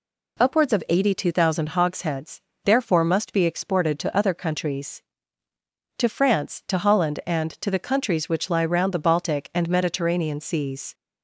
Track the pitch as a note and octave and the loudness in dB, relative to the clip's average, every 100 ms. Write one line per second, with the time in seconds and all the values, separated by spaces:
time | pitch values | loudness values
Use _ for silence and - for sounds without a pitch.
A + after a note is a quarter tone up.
0 | _ _ _ _ B3+ D#4+ D4 G3+ - F3 | _ _ _ _ 2 2 2 0 2 2
1 | G3+ F#3+ F3 F3 E3 D#3 D#3 F3 F3 - | 2 0 -2 2 2 2 -2 0 0 0
2 | E3 C#3 D3+ - _ _ - A#3 - F3 | -6 -6 -8 -14 _ _ 2 2 4 2
3 | E3 F#3+ - G3+ E3+ - - F#3 D#3 D3 | 4 0 0 0 0 -2 -2 0 0 -2
4 | - F#3+ G#3 E3+ E3 D3+ D3+ C#3 C#3+ - | -2 0 0 -2 -4 -2 -4 -4 -6 -12
5 | _ _ _ _ _ _ _ _ _ - | _ _ _ _ _ _ _ _ _ -2
6 | A#3 - C#4 E3+ C#3+ - - F3+ G3+ G#3 | -2 2 2 2 0 -8 -4 0 2 2
7 | D#3 D3 - E3 D#3+ - - F#3 - C4+ | 2 -2 -2 -2 -2 -4 -4 -4 -2 -2
8 | - D#3+ - E3 - E3+ E3 F3 F#3+ E3+ | 0 -2 0 -4 0 -2 0 0 0 0
9 | E3 E3+ - D3 - F3 E3+ F3+ F3+ - | 2 0 0 -4 -2 -4 0 0 0 -2
10 | E3+ F3 D#3 D3 - D#3 C#3 C3+ - - | -2 0 -2 -4 -4 -2 -4 -6 -10 -12
11 | _ _ | _ _